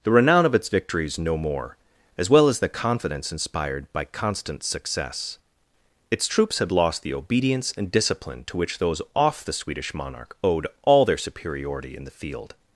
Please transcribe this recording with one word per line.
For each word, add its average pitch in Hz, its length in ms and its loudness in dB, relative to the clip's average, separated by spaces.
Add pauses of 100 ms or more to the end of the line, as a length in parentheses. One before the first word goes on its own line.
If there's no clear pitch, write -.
The 110 80 2
renown 151 340 6
of 131 100 2
its - 140 2
victories 82 500 -2
no 82 180 -2
more, 71 400 -4 (400)
as 90 120 -2
well 147 180 8
as 127 120 2
the 92 100 0
confidence 87 640 -2
inspired 73 640 -6
by 76 120 -4
constant - 580 -6
success; - 760 -6 (720)
its - 180 0
troops - 320 2
had 90 120 0
lost 85 320 2
the 71 100 -6
obedience 123 640 0
and 98 140 -4
discipline - 540 0
to - 120 -6
which 87 220 -2
those 82 220 0 (140)
off 147 300 2
the 80 80 -4
Swedish - 400 -6
monarch 65 500 -10
owed 82 240 2 (160)
all 139 220 8
their 85 120 2
superiority 69 760 -8
in 65 80 -14
the 67 80 -12
field. 67 440 -12 (200)